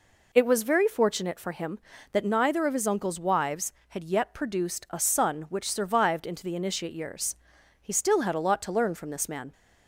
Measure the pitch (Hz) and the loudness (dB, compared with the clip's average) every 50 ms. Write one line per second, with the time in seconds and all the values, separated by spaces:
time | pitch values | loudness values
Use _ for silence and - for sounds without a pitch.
0 | _ _ _ _ _ _ _ 240 247 240 254 226 214 233 302 339 403 440 - - | _ _ _ _ _ _ _ 6 6 6 4 2 4 2 4 4 4 2 2 2
1 | 220 208 - - 185 180 - - - 180 165 - 170 160 190 - _ - - - | 2 2 2 0 -4 -4 -4 -4 -8 -8 -6 -6 -6 -6 -6 -10 _ -20 -20 -20
2 | - _ - 208 208 202 220 220 240 285 302 330 320 294 262 262 208 214 202 202 | -20 _ -2 0 0 2 2 4 4 2 2 2 0 0 0 0 0 0 0 0
3 | - 185 175 170 165 185 190 170 147 143 147 175 - - _ _ _ _ - 190 | -2 -4 -4 -2 0 2 2 2 2 0 -2 -4 -6 -8 _ _ _ _ -10 -10
4 | 165 160 185 214 247 - _ - 302 226 196 185 175 175 - - - _ - 170 | -4 0 0 0 0 0 _ -8 -6 -4 -2 -2 -2 -2 -4 -8 -10 _ -4 -2
5 | - - - - 240 170 147 151 156 156 180 196 - - - 214 202 180 220 233 | 0 0 2 2 2 2 0 -4 -8 -6 -6 -6 -4 -4 -4 -4 -2 0 2 4
6 | 214 175 165 165 - - 175 - - 185 170 175 180 190 185 - 175 165 165 160 | 4 4 2 0 -4 -8 -10 -8 -6 -6 -4 -2 -2 -2 -4 -4 -6 -8 -8 -8
7 | 156 - - - - - - - _ _ _ _ _ _ _ _ _ - 196 - | -10 -10 -8 -6 -6 -6 -6 -8 _ _ _ _ _ _ _ _ _ -4 -4 0
8 | - 370 427 370 247 190 160 160 156 185 202 208 - - 180 220 240 202 165 - | 2 4 2 4 2 0 0 0 2 0 0 0 -2 -2 0 0 0 0 -2 -4
9 | - 151 147 139 - - 156 139 127 139 - _ _ _ _ _ _ | -8 -10 -6 -6 -6 -6 -6 -10 -10 -12 -16 _ _ _ _ _ _